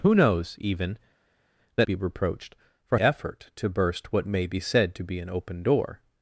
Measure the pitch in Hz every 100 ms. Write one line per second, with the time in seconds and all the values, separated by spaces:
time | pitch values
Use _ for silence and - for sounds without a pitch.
0 | 190 214 131 85 85 - 104 90 90 110
1 | _ _ _ _ _ _ _ - 104 92
2 | 92 - 90 - - - _ _ _ 120
3 | 123 151 - - - - 107 95 90 87
4 | - 104 92 98 90 95 - 123 92 -
5 | 87 90 87 90 - 87 90 135 - 87
6 | _ _